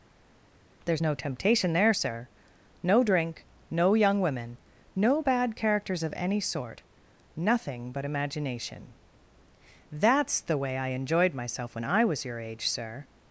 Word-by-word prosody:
There's 165 -2 0
no 155 -2 +1
temptation 165 - +1
there, 215 +6 +5
sir 120 - -2 0.5
no 205 +8 +5
drink 170 -7 +1 0.3
no 175 +5 +4
young 200 -2 +4
women 120 -9 -3 0.4
no 250 +11 +3
bad 250 -4 +1
characters 210 -6 0
of 160 - -3
any 195 +4 -1
sort 155 - -4 0.5
nothing 150 - -1
but 140 +2 -6
imagination. 145 -3 -5 1.0
That's 240 - +4
the 160 - -1
way 135 -1 -3
I 130 0 -3
enjoyed 160 +8 +1
myself 120 -1 -6
when 115 0 -5
I 215 - +4
was 155 - -1
your 120 -2 -7
age, 115 0 -5
sir. 120 +4 -3
160 Hz, 140 wpm, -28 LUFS, 130-205 Hz, 1.0 s, there